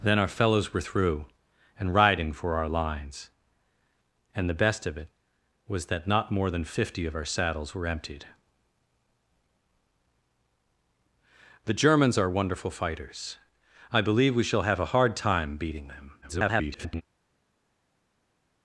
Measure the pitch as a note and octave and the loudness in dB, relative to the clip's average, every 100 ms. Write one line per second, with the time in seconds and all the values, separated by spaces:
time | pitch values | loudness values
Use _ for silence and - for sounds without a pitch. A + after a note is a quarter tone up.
0 | G#2 G#2 F#2+ - A2+ G#2+ F#2+ F#2 - G2+ | 2 2 0 2 2 2 0 -4 -2 0
1 | F2+ D2+ D2+ _ _ _ _ - F#2+ F#2+ | 2 0 -8 _ _ _ _ -6 0 6
2 | G#2 F2 D#2 D2+ F2 D#2+ D#2+ E2 D#2+ D2 | 6 4 -2 -4 -2 -2 0 -2 -2 -4
3 | C#2+ - - _ _ _ _ _ _ _ | -10 -16 -20 _ _ _ _ _ _ _
4 | _ _ _ - F2 E2+ G#2+ G#2+ F2+ D#2 | _ _ _ -4 -2 2 2 2 -6 -8
5 | E2 _ _ _ _ _ - G2 - F2 | -14 _ _ _ _ _ -8 -6 -4 -4
6 | E2+ G#2 G#2+ G2+ F#2+ F2 D#2+ - G#2 - | 2 0 2 0 0 0 -4 -4 -4 -2
7 | E2 D#2 D#2+ - F2 D#2 D2+ F#2+ E2+ E2 | -6 -6 -6 -2 -2 -4 -8 -6 -4 -6
8 | - C#2+ - - _ _ _ _ _ _ | -8 -16 -18 -20 _ _ _ _ _ _
9 | _ _ _ _ _ _ _ _ _ _ | _ _ _ _ _ _ _ _ _ _
10 | _ _ _ _ _ _ _ _ _ _ | _ _ _ _ _ _ _ _ _ _
11 | _ _ _ _ - - - G#2+ D3 D#3 | _ _ _ _ -20 -10 -4 2 6 6
12 | C3+ A2 F#2 F#2+ F#2+ F#2 - - F2 D2 | 6 4 2 2 0 -2 -6 -4 -4 -4
13 | C#2 - - - _ _ _ - - A#2 | -10 -14 -14 -16 _ _ _ -20 -2 0
14 | G2+ A2 C3+ A#2+ G#2 A2 F#2+ F#2 E2+ C3 | 2 4 4 4 2 2 2 0 2 2
15 | B2+ G2+ G#2+ F2+ D2+ D2 E2 D2+ C#2 C#2 | 2 2 0 0 -2 -6 -6 -8 -12 -16
16 | C#2 - - F2 G2+ A2 D2+ - F2 E2 | -20 -20 -10 -2 0 0 -2 -6 -8 -8
17 | _ _ _ _ _ _ _ _ _ _ | _ _ _ _ _ _ _ _ _ _
18 | _ _ _ _ _ _ | _ _ _ _ _ _